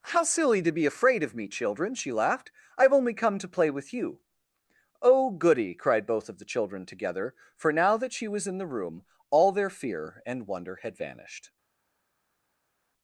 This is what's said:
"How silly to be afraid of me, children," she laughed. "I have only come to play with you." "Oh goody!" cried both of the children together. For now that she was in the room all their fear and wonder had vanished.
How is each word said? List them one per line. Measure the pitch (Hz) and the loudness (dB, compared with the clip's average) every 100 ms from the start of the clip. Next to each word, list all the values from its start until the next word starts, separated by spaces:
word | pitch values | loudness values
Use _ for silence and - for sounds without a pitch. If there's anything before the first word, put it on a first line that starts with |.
"How | - 339 | 0 0
silly | 330 - 302 208 | 2 2 2 2
to | 165 | 2
be | 160 | 2
afraid | 147 - 254 233 | 0 4 2 2
of | 147 | -2
me, | 117 101 | -6 -8
children," | - 113 104 196 | -4 -4 -2 -6
she | 262 - | -6 -4
laughed. | 110 123 254 - _ _ | 0 0 0 -6 _ _
"I | - | 4
have | 262 | 6
only | 277 240 | 6 2
come | 220 226 196 | 0 0 0
to | 185 | -6
play | - 160 | 0 0
with | 139 - | 0 -8
you." | 247 139 - _ _ _ _ _ _ _ _ | -6 -6 -8 _ _ _ _ _ _ _ _
"Oh | 247 262 262 | 6 6 4
goody!" | 175 165 139 98 | 2 2 4 0
cried | 85 139 110 101 | -2 2 2 2
both | 110 - | -4 -4
of | 92 | -18
the | 101 | -6
children | 123 104 95 | -4 -4 -6
together. | 90 95 98 90 117 _ _ _ | -14 -8 -6 -6 -8 _ _ _
For | 160 | -2
now | 156 185 220 | 2 2 2
that | 254 | -2
she | - 220 | -8 -6
was | 202 185 | -6 -6
in | 185 | -8
the | 180 | -6
room | 120 87 82 _ _ _ | -6 -6 -10 _ _ _
all | 147 196 | 4 4
their | 190 196 | 2 -4
fear | - 131 85 78 - | -6 -6 -6 -10 -12
and | 120 127 101 | -10 -10 -8
wonder | 92 90 92 | -8 -8 -10
had | 113 | -12
vanished. | 92 76 60 - - - _ _ _ _ _ _ _ _ _ _ _ _ _ _ _ | -10 -12 -12 -20 -20 -20 _ _ _ _ _ _ _ _ _ _ _ _ _ _ _